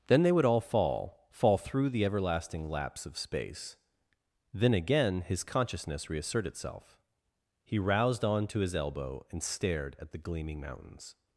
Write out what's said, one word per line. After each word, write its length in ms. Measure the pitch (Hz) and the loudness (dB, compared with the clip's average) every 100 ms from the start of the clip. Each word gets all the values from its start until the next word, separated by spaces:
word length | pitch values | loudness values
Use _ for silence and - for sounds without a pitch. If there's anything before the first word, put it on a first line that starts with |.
| - | 6
Then 160 | 143 | 6
they 80 | 175 | 8
would 140 | 175 | 6
all 160 | 131 117 | 4 2
fall, 680 | - 113 80 57 50 - _ | 2 2 2 0 -6 -14 _
fall 280 | - 113 98 | 2 4 4
through 320 | - 135 139 | 2 -2 0
the 160 | 120 | 2
everlasting 640 | 101 101 92 82 - 85 78 | 0 2 0 -2 -4 -8 -4
lapse 360 | 76 67 - | -4 -4 -8
of 120 | - - | -12 -12
space. 600 | - 78 50 - - - _ _ _ _ _ _ _ | -6 -6 -6 -10 -14 -16 _ _ _ _ _ _ _
Then 200 | 95 120 | 0 4
again, 480 | 104 80 147 113 92 | 4 2 2 2 0
his 220 | 87 92 | -2 -4
consciousness 680 | - 127 127 87 - 73 - | 0 -2 -2 -4 -6 -8 -4
reassert 380 | 78 - 117 85 | -6 -2 -4 -4
itself. 520 | - - - - _ _ _ _ _ _ _ | -8 -10 -12 -18 _ _ _ _ _ _ _
He 140 | _ 110 | _ -2
roused 460 | 95 101 123 117 | 2 4 2 2
on 240 | 107 104 104 | 2 2 0
to 120 | 107 | 0
his 140 | 95 | 0
elbow 520 | 87 73 69 67 67 - | 0 -2 -4 -6 -8 -8
and 140 | 85 | -8
stared 540 | - - 95 80 69 - | -6 -2 -2 -2 -4 -10
at 140 | 73 | -14
the 40 | 82 | -10
gleaming 440 | 82 82 78 76 | -6 -4 -4 -8
mountains. 540 | 71 57 - - - - _ | -10 -12 -16 -18 -20 -20 _